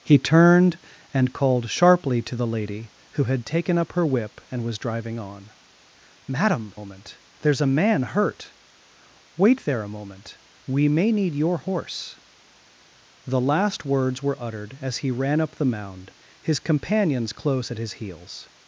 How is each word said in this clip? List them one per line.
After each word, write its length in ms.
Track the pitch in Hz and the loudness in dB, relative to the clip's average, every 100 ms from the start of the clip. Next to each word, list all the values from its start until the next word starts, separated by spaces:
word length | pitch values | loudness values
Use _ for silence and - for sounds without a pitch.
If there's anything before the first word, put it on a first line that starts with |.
He 140 | - 143 | 6 4
turned 600 | - 165 170 175 180 - - - - | 6 6 8 8 6 2 -16 -20 -4
and 200 | 135 127 | 0 0
called 360 | - 135 123 117 | 2 2 2 -2
sharply 520 | - 175 180 147 123 | 4 6 6 2 -2
to 120 | - | -2
the 120 | 120 117 | -4 -2
lady, 440 | 113 104 104 113 _ - | -2 -4 -8 -12 _ -8
who 100 | - | -2
had 200 | 123 131 | 0 -2
taken 320 | - 165 175 170 | -2 -4 0 0
up 140 | 165 | 0
her 140 | 175 | 0
whip 360 | 165 127 107 - - | 0 0 -2 -12 -8
and 140 | 127 | -6
was 160 | 117 110 | -4 -4
driving 400 | 123 113 113 113 | -4 -4 -6 -8
on. 320 | 101 101 104 - _ _ _ _ - _ | -10 -14 -18 -20 _ _ _ _ -20 _
"Madam, 480 | - 131 214 147 107 | -8 -2 0 0 -4
moment! 440 | 104 104 95 - - _ _ | -12 -14 -14 -20 -20 _ _
There's 180 | 151 135 | 0 2
a 60 | 139 | 2
man 380 | 139 208 180 | 2 2 2
hurt. 500 | 117 - 185 - - - _ _ _ - - - _ - | 0 0 -2 -4 -20 -20 _ _ _ -20 -20 -20 _ 2
Wait 300 | 208 262 - | 2 4 0
there 160 | 123 | -2
a 120 | 104 | -4
moment; 440 | 104 101 95 - - _ _ - | -10 -12 -16 -20 -20 _ _ -4
we 220 | 135 147 | 0 2
may 240 | 151 214 | 2 2
need 220 | 214 190 | 2 0
your 240 | 143 160 175 | 0 -2 -2
horse." 640 | - 185 - - - - _ _ _ _ _ _ _ _ _ _ - | -2 -6 -6 -12 -14 -18 _ _ _ _ _ _ _ _ _ _ -4
The 160 | 127 | 0
last 420 | 127 156 202 - | 2 2 0 -2
words 380 | 139 135 131 127 | -2 0 0 -2
were 200 | 139 131 | -4 -4
uttered 360 | 117 107 107 131 | -8 -8 -12 -8
as 180 | 131 - | -8 -4
he 140 | 135 | -4
ran 300 | 120 135 151 | -2 0 0
up 140 | 156 - | -2 -2
the 100 | 139 | -4
mound, 480 | 107 101 92 92 - - - | -2 -8 -14 -18 -20 -20 -8
his 180 | - 147 | -4 -2
companions 760 | - 151 - 214 190 127 113 | 0 -2 0 0 2 0 -4
close 360 | - 147 135 120 | -4 -2 -2 -4
at 80 | 110 | -6
his 160 | 113 | -8
heels. 540 | - 104 82 90 - - _ | -8 -10 -10 -16 -18 -20 _